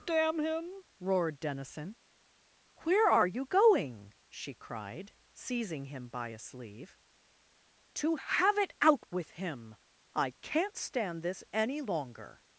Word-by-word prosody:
"Damn 320 -1 +2
him!" 330 +5 -3 0.2
roared 180 -5 0
Dennison. 150 +6 -7 0.9
"Where 395 +6 +5
are 180 - +7
you 245 +9 -4
going?" 205 - +4 0.2
she - - -9
cried, 115 - -10 0.2
seizing 210 - -4
him 135 -3 -10
by 120 0 -6
a 115 -1 -11
sleeve. 120 - -13 1.0
"To 320 +2 +1
have 400 +6 +3
it 405 -2 +1
out 300 -4 +7
with 180 -3 -4
him! 135 - -8 0.4
I 130 - +1
can't 395 +8 -1
stand 190 - -3
this 180 +2 -4
any 230 +8 0
longer!" 145 - -6
185 Hz, 130 wpm, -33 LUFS, -, 1.0 s, are